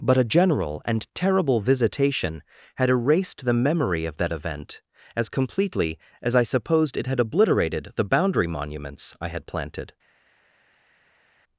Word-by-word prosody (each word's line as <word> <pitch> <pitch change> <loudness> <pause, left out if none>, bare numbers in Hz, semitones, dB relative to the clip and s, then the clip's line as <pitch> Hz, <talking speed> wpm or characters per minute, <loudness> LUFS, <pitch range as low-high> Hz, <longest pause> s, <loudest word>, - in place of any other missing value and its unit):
But 130 0 +4
a 130 - +5
general 130 - +2
and 115 -2 -1
terrible 180 -9 +2
visitation 120 - +1 0.4
had 130 0 +2
erased 140 +5 +2
the 120 - +3
memory 120 - +1
of 80 -2 -7
that 85 -1 -1
event 75 -2 -7 0.3
as 115 -1 +1
completely 130 - -2 0.2
as 120 +1 +1
I 125 - +7
supposed 130 +6 +1
it - - -2
had 130 -1 -3
obliterated 120 - +2
the - - +1
boundary 180 - +2
monuments 75 -3 -4
I - - -4
had - - -8
planted. - - -7
120 Hz, 140 wpm, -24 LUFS, -, 0.4 s, I